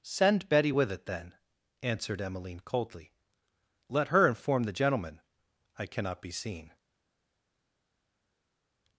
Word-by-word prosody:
'Send 195 0 +3
Betty 150 0 +6
with 135 -7 +2
it 95 - -12
then,' 90 -2 -8 0.5
answered 110 -4 -3
Emmeline 95 -2 -8
coldly; 105 -9 -5 0.8
'let 145 +2 +1
her 190 +5 +7
inform 125 +1 0
the 105 - -3
gentleman 95 - 0 0.6
I - - -7
cannot 90 -2 -5
be 90 - -11
seen.' 85 -7 -8
110 Hz, 115 wpm, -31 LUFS, 90-140 Hz, 0.8 s, her